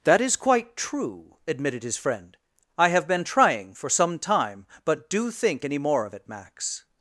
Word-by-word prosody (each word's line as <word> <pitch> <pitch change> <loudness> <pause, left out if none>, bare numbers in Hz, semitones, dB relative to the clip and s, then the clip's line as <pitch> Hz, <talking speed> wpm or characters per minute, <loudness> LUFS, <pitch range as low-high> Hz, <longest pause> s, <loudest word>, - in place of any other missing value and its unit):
"That - - +7
is 255 -1 +4
quite 240 -2 +2
true," 95 - -6
admitted 140 -5 -3
his 120 -2 -3
friend. 90 -5 -5 0.4
"I 175 +1 +7
have 175 0 +2
been 180 -1 +1
trying 160 - +3
for - - -9
some 170 -1 +3
time 105 - -1 0.2
but 155 -1 -1
do 225 +5 -1
think 180 - -1
any 145 0 -2
more 145 -5 0
of 105 0 -13
it, 100 - -16
Max." - - -7
160 Hz, 190 wpm, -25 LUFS, -, 0.4 s, That